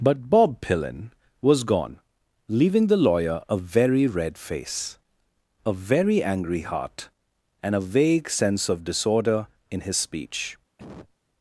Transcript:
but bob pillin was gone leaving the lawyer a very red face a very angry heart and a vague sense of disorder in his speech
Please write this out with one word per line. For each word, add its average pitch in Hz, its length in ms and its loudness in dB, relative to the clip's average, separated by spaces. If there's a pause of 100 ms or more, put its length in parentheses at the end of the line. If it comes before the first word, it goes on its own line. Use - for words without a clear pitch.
but 131 280 2
bob 196 300 4
pillin 78 500 -4 (320)
was 135 200 6
gone 87 360 -2 (500)
leaving 185 380 2
the 208 100 4
lawyer 85 500 2
a 107 80 0
very 120 520 2
red 82 280 -4
face - 640 -10 (680)
a 110 100 -2
very 156 500 0
angry 87 380 -2
heart 71 480 -10 (520)
and 104 140 -2
a 98 100 -2
vague 151 420 2
sense 101 400 0
of 87 160 -2
disorder 107 600 0 (240)
in 92 120 -6
his 95 160 -4
speech - 600 -8 (840)